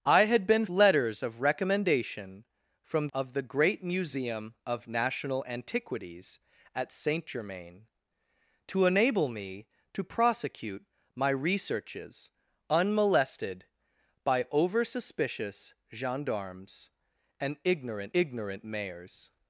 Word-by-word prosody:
I - - +9
had 230 -3 +3
been 220 0 +5
letters 175 - +5
of 115 0 -5
recommendation 145 - +1 0.4
from 155 -2 -1
of 135 -1 -4
the 140 +1 -2
great 150 - +2
Museum 135 -12 -2
of 120 -2 -4
National 130 +3 -1
Antiquities 120 - -5 0.3
at - - -4
Saint 155 +2 +2
Germain, 95 - -10 0.8
to 190 -1 +3
enable 195 - +4
me 100 -2 -9 0.3
to 195 - -4
prosecute 230 - 0 0.3
my 135 +2 +2
researches 160 +9 -1 0.4
unmolested 170 - +2 0.6
by 130 -2 +2
over 180 +11 +3
suspicious 160 - -1 0.2
gendarmes 110 -7 -5 0.5
and 140 +1 -3
ignorant 120 - -2
ignorant 115 - -1
mayors. 100 -5 -7
135 Hz, 100 wpm, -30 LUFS, 110-180 Hz, 0.8 s, I